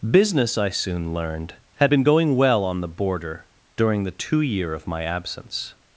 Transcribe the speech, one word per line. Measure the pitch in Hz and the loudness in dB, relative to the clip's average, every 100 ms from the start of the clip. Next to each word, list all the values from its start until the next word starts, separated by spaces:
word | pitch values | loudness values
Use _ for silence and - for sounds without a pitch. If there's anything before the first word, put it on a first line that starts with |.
| 110 | 4
Business, | 180 208 160 117 - | 4 4 2 0 0
I | 101 | -2
soon | - 98 87 82 | -2 -4 -4 -4
learned, | 85 80 80 82 - _ | -4 -4 -6 -8 -14 _
had | - 143 | 0 4
been | 143 | 4
going | 131 160 160 127 | 6 4 4 2
well | 135 113 | 4 2
on | 95 92 | 0 -2
the | 87 | -6
border | 85 98 90 80 78 - _ _ - | -4 -2 -2 -6 -12 -16 _ _ 0
during | 110 104 | 0 2
the | 98 | -2
two | - - 151 | -6 -2 0
year | 147 98 85 78 | 0 -2 -4 -6
of | 82 | -6
my | 82 | -4
absence. | 80 87 87 - - - - - _ | -4 -4 -6 -14 -12 -12 -12 -18 _